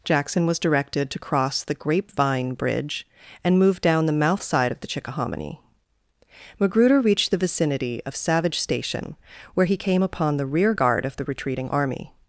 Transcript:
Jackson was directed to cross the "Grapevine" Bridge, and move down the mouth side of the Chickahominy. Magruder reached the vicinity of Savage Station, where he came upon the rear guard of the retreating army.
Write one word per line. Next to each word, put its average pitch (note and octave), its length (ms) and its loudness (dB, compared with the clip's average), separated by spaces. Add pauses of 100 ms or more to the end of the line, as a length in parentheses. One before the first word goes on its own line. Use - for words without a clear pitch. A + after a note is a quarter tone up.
Jackson E3 420 0
was E3 140 0
directed C#3+ 500 0
to - 100 -10
cross C#3 440 -2
the D3+ 120 -4
"Grapevine" C3+ 760 -2
Bridge, B2 540 -4 (360)
and F3+ 160 4
move F#3+ 220 4
down D#3+ 240 2
the D#3 80 2
mouth D3+ 300 0
side B2+ 320 0
of C3+ 100 -8
the - 60 -10
Chickahominy. - 720 -6 (1000)
Magruder A#3+ 420 4
reached G#3+ 300 2
the F#3+ 60 2
vicinity D3 680 -2
of C#3+ 100 -10
Savage E3 440 -2
Station, - 560 -4 (400)
where F#3 100 4
he F#3 120 2
came F#3 260 2
upon D#3 340 0
the C#3+ 80 -2
rear F3 280 2
guard B2 340 2
of - 120 -6
the C#3 80 -6
retreating C3 440 -4
army. C#3 440 -2 (160)